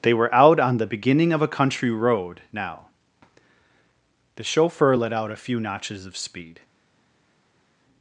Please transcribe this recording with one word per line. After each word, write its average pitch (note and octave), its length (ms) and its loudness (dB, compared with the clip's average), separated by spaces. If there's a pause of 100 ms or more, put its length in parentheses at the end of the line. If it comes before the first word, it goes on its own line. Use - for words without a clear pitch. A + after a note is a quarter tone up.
They A#2 120 4
were A#2 180 0
out D3+ 260 6
on B2+ 180 0
the A2 100 -2
beginning C3 480 0
of D3+ 80 0
a D3+ 80 2
country C3 420 -2
road, A2 480 -2 (140)
now. F#2 340 -12 (1500)
The A2 80 -14
chauffeur D#3 500 2
let A#2 180 -2
out A2 200 -6
a G#2+ 40 -10
few A#2+ 240 -6
notches G2+ 460 -8
of F#2 100 -18
speed. E2 440 -16 (1400)